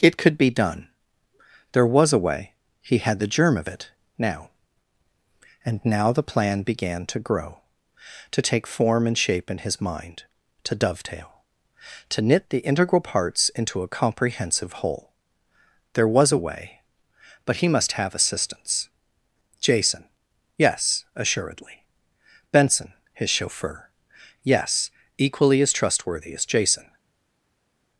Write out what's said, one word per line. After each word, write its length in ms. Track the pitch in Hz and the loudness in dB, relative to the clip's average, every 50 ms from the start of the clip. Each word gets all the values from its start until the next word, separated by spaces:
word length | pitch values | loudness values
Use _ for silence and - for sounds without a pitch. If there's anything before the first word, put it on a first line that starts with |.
It 160 | - 170 - | 6 6 4
could 180 | - - 165 151 | 6 2 2 4
be 140 | - 135 127 | 4 2 2
done! 380 | 120 - 107 85 78 82 - _ _ _ _ _ _ _ _ _ _ _ _ _ _ _ _ _ - | 2 0 -2 -2 -2 -8 -14 _ _ _ _ _ _ _ _ _ _ _ _ _ _ _ _ _ 2
There 120 | 131 123 | 2 4
was 260 | 117 123 143 165 147 | 6 6 4 6 6
a 60 | 147 | 4
way! 360 | 107 87 85 71 73 95 - _ _ _ _ _ _ | 2 2 0 -2 -4 -8 -14 _ _ _ _ _ _
He 160 | _ - 127 | _ 0 0
had 220 | 110 - 117 107 98 | 0 2 0 -2 -2
the 140 | 107 104 - | -4 -2 2
germ 220 | - 165 170 131 | 2 2 2 2
of 140 | 90 82 | 0 -4
it 240 | 92 92 - - - _ _ _ _ _ | -8 -12 -12 -18 -20 _ _ _ _ _
now. 320 | - 117 107 80 76 - - _ _ _ _ _ _ _ _ _ _ _ _ _ _ _ _ _ _ _ - _ _ _ | -4 -4 -4 -4 -6 -14 -20 _ _ _ _ _ _ _ _ _ _ _ _ _ _ _ _ _ _ _ -20 _ _ _
And 160 | 123 113 101 - | -6 -6 0 0
now 300 | 113 107 104 104 113 123 | 0 2 4 2 2 2
the 160 | - 147 - | 2 -2 0
plan 320 | - 120 104 101 101 101 | 0 0 2 2 0 0
began 460 | 98 - 110 - 95 90 87 87 90 | -2 -4 -4 -4 -4 -6 -4 -6 -8
to 120 | - - 113 | -8 -8 -8
grow, 420 | 110 - 110 85 78 78 - - _ _ _ _ _ _ _ _ - - - - - _ | -2 -2 -2 -2 -2 -8 -16 -18 _ _ _ _ _ _ _ _ -20 -20 -20 -20 -16 _
to 140 | - - - | -2 -2 0
take 240 | - - 113 - | 2 0 0 -2
form 400 | - - - 120 113 113 117 117 | -4 -2 0 2 4 4 2 2
and 100 | 117 117 | 0 0
shape 320 | - - - 95 90 - - | 0 0 0 0 -2 -4 -6
in 80 | 95 | -10
his 240 | 90 - 104 - - | -8 -6 -6 -6 -4
mind, 420 | 104 90 80 76 85 85 85 - - _ _ _ _ _ _ _ _ | -4 -6 -6 -6 -10 -14 -18 -20 -20 _ _ _ _ _ _ _ _
to 100 | - 117 | -6 -2
dovetail, 680 | 104 120 95 85 - - - - 80 80 - _ _ _ _ _ _ _ _ _ _ - - - - _ _ | 0 0 -2 -2 -6 -12 -14 -14 -14 -16 -20 _ _ _ _ _ _ _ _ _ _ -20 -20 -20 -20 _ _
to 120 | - - | -2 0
knit 300 | 107 113 147 190 - _ | 4 4 4 4 2 _
the 80 | - 127 | -6 -4
integral 420 | - 160 143 160 180 175 180 175 | 0 0 2 2 2 4 2 0
parts 480 | - - - 101 90 87 - - - - - | 0 0 0 0 0 0 -2 -2 -2 -2 -2
into 260 | - 113 - - 98 | -4 -4 -4 -4 -6
a 60 | 90 | -6
comprehensive 880 | 87 - - 127 117 - - 127 120 - - 92 85 - - - 87 - | -6 -4 -2 -2 -2 0 0 -2 -2 -2 -4 -6 -6 -4 -6 -6 -10 -8
whole. 400 | - - 87 71 - - _ _ _ _ _ _ _ _ _ _ _ _ _ _ _ _ _ _ | -6 -4 -4 -4 -6 -10 _ _ _ _ _ _ _ _ _ _ _ _ _ _ _ _ _ _
There 140 | 123 113 | 0 2
was 240 | 110 113 131 147 139 | 4 6 4 4 4
a 60 | 156 | 2
way 360 | 110 85 78 76 80 85 - - _ _ _ _ _ _ _ _ _ - - - _ _ | 0 -2 -4 -8 -10 -16 -18 -20 _ _ _ _ _ _ _ _ _ -20 -20 -20 _ _
but 100 | - - | -4 -2
he 120 | - 175 175 | 0 0 2
must 240 | 156 117 - - - | 2 0 0 -2 -4
have 200 | - 101 92 - | -4 -4 -4 -2
assistance. 760 | - - - - - - - - _ _ - - - - _ _ _ _ _ _ _ _ _ _ _ _ _ _ _ | -2 -2 -2 0 -4 -6 -8 -10 _ _ -6 -6 -6 -6 _ _ _ _ _ _ _ _ _ _ _ _ _ _ _
Jason 460 | - - 123 110 95 - - - - _ _ _ _ _ _ _ _ _ _ - | 2 2 2 2 2 -2 -2 -4 -12 _ _ _ _ _ _ _ _ _ _ 2
yes, 460 | 160 113 - - - - - - - _ _ | 2 2 2 0 -4 -4 -4 -4 -8 _ _
assuredly. 720 | - 113 - - - 87 - - - - - - _ _ _ _ _ _ _ _ _ _ _ _ _ _ _ | -6 -4 -2 -2 -4 -6 -8 -12 -16 -20 -20 -20 _ _ _ _ _ _ _ _ _ _ _ _ _ _ _
Benson, 420 | - 147 139 131 - - - - _ _ _ _ _ | 4 4 4 4 0 -2 -4 -10 _ _ _ _ _
his 160 | - 113 101 | -6 -4 -4
chauffeur 580 | - - 90 87 - - - 85 78 - - _ _ _ _ _ _ - - - _ _ _ | -2 -4 -4 -8 -8 -8 -8 -8 -8 -10 -20 _ _ _ _ _ _ -20 -20 -20 _ _ _
yes, 480 | 131 131 104 - - - - - - _ _ _ _ _ | 2 2 2 2 -2 -4 -4 -4 -6 _ _ _ _ _
equally 420 | - 131 139 - - 151 139 135 135 | -2 -2 -2 2 2 4 4 6 4
as 120 | 143 139 - | 2 0 0
trustworthy 640 | - - 98 - - - 95 85 78 - - - | 0 0 0 -2 -2 -4 -6 -8 -8 -8 -12 -10
as 100 | - - | -10 -6
Jason. 460 | - - 113 101 90 - - - _ _ _ _ _ _ _ _ _ _ _ _ _ _ _ _ _ _ _ _ _ _ | -2 0 0 2 0 -2 -2 -6 _ _ _ _ _ _ _ _ _ _ _ _ _ _ _ _ _ _ _ _ _ _